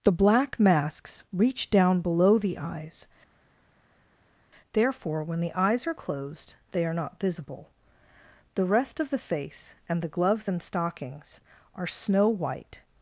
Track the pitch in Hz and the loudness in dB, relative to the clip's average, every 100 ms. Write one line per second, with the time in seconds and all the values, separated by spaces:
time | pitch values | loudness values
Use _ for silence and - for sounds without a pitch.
0 | - 170 196 233 277 - 202 160 147 - | 2 4 4 4 0 4 4 4 0 -8
1 | - - - 180 240 262 - 196 185 185 | -10 -14 -8 0 0 0 2 4 4 2
2 | 175 170 185 220 196 - 165 160 156 - | 0 4 6 4 2 -6 -8 -8 -12 -14
3 | - _ _ _ _ _ _ _ _ _ | -16 _ _ _ _ _ _ _ _ _
4 | _ _ _ _ _ _ _ 214 254 254 | _ _ _ _ _ _ _ 0 0 0
5 | 165 156 156 165 170 185 190 240 330 320 | -6 -4 -4 -2 -2 0 0 0 -2 -6
6 | - 139 139 156 - - _ 180 165 165 | -6 -6 -6 -10 -16 -18 _ -2 -2 -2
7 | 147 - 190 165 147 139 151 _ _ _ | -6 -4 -4 -4 -10 -14 -16 _ _ _
8 | _ _ - _ _ - 185 214 269 - | _ _ -20 _ _ -2 2 2 0 -4
9 | 294 277 - 156 143 - - - - 170 | -4 -4 -4 -6 -6 -12 -16 -18 -4 -2
10 | 160 175 180 220 202 175 - 180 170 - | -2 0 2 2 0 -4 -2 -2 -2 -4
11 | 127 147 - - _ - _ - 175 - | -12 -12 -16 -20 _ -20 _ -8 -6 -4
12 | - 196 208 208 147 135 - - _ _ | 2 4 4 2 -4 -6 -12 -20 _ _